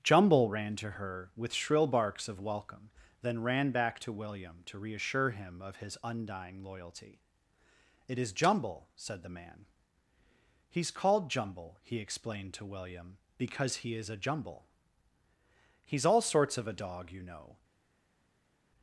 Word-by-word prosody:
Jumble 150 - +9
ran 105 0 -3
to 105 +1 -5
her 95 -2 -8
with 115 +1 -6
shrill 150 +1 +5
barks 115 -7 +1
of 110 -4 -9
welcome, 105 0 -7 0.3
then 120 -2 -2
ran 130 +3 +3
back 120 -3 +1
to 120 - -7
William 100 -5 -10
to 100 +3 -11
reassure 110 +6 0
him 95 -6 -11
of 95 0 -11
his 105 -2 -9
undying 95 -5 -7
loyalty. 90 -3 -14 0.9
"It 130 - -5
is 125 -4 -1
Jumble," 95 - +3
said - - -8
the 85 - -14
man. 90 +3 -16 1.0
"He's 170 -3 0
called 195 -4 +3
Jumble," 90 -6 -4
he 120 - -5
explained 105 -2 -7
to 105 - -11
William, 90 -1 -12 0.2
"because 130 +1 -1
he 120 -2 -5
is 110 -2 -6
a 110 - -7
jumble. 95 - -4 1.2
He's 145 -2 -1
all 230 +2 +9
sorts 150 - +4
of 120 -3 -4
a 110 - -4
dog, 90 -4 -9
you 95 0 -13
know. 90 -1 -16
105 Hz, 150 wpm, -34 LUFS, 95-120 Hz, 1.2 s, Jumble